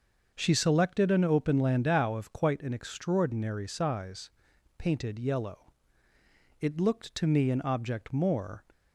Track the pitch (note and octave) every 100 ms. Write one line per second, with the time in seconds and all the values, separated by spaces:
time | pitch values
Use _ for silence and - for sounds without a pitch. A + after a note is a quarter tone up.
0 | _ _ _ - - D3+ E3+ D#3 F3+ -
1 | F#3+ F#3+ F3 D3+ D#3 C#3 C3 B2+ B2+ E3+
2 | A#2 A2 - - D#3 C#3+ C3+ A#2+ - -
3 | - F#3+ D#3+ A#2 A2 G#2+ G2 - D#3+ A2+
4 | F#2+ F#2 - _ _ _ _ - F3 D3
5 | A#2 G#2+ B2 C3+ G#2+ F2+ - _ _ _
6 | _ _ _ _ _ _ D3+ D#3 G3 A3+
7 | - - E3 D3 C3 B2+ C#3 B2+ A#2+ A2+
8 | - C3 F#3 C3+ F#2+ - _ _ _